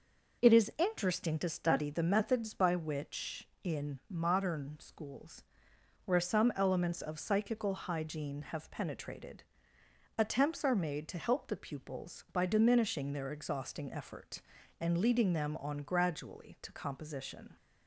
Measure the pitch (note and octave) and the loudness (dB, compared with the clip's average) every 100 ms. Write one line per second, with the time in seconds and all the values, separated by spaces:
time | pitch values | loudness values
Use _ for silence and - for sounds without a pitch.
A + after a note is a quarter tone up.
0 | _ _ _ _ A#3+ A3+ G3 - G4 A4 | _ _ _ _ 8 8 6 0 0 2
1 | F#3+ - E3+ D#3 F3 - E3 - D3 D3+ | -2 0 -2 -2 -2 0 2 2 0 0
2 | E3 G3 G3 B3 A3 - F3+ F3 D#3 C#3+ | 2 2 2 -2 -2 0 2 2 -2 -4
3 | D3 - - - - _ F3+ D3+ D3 C#3 | -6 -8 -8 -10 -16 _ -4 -2 -4 -6
4 | _ F3 E3+ F#3 F#3+ D#3 C#3 D3+ - - | _ -2 0 2 0 -4 -6 -10 -16 -12
5 | C#3+ C#3 E3 - _ _ _ _ _ _ | -12 -10 -14 -18 _ _ _ _ _ _
6 | - F3+ - G#3+ A#3+ - F#3+ F#3 F3 F3 | 0 2 4 4 4 4 2 4 0 -2
7 | - D#3 - G3+ - A3 G3+ F#3+ - E3 | -6 -6 0 0 2 -2 -2 -2 -4 -4
8 | D#3 D#3 D3 C#3+ C#3+ D#3 - - E3+ C#3 | -4 -4 -4 -6 -6 -8 -8 -4 -4 -4
9 | - - - - - _ _ _ _ _ | -8 -10 -12 -14 -20 _ _ _ _ _
10 | _ - G#3+ - D4 D#4+ C#4 A3 E3 D3 | _ 0 2 4 2 2 2 2 2 -2
11 | D#3 E3+ - B3 - - - C#3+ - C3 | -4 -4 2 0 0 -6 -4 -8 -6 -10
12 | - - - F3+ F3+ G#3+ A#3 A#3+ A3 - | -10 -14 -6 0 2 6 6 6 4 -2
13 | C#3 C#3+ C3+ D3+ - C#3 - - C#3+ D3+ | -2 -2 -4 -6 -4 -4 -4 -8 -6 -8
14 | - - - - _ - - _ E3+ E3+ | -8 -14 -12 -14 _ -20 -20 _ 0 2
15 | A3+ A#3+ G3+ E3 D3 D3+ D3 D3 C#3+ F3+ | 4 4 2 2 -2 -4 -6 -6 -2 0
16 | F3+ D#3 A#2 G1+ - - - - - C3+ | 0 -2 -10 -14 -16 -16 -16 -8 -8 -8
17 | D#3 C#3+ - - - - _ _ | -8 -8 -8 -12 -16 -20 _ _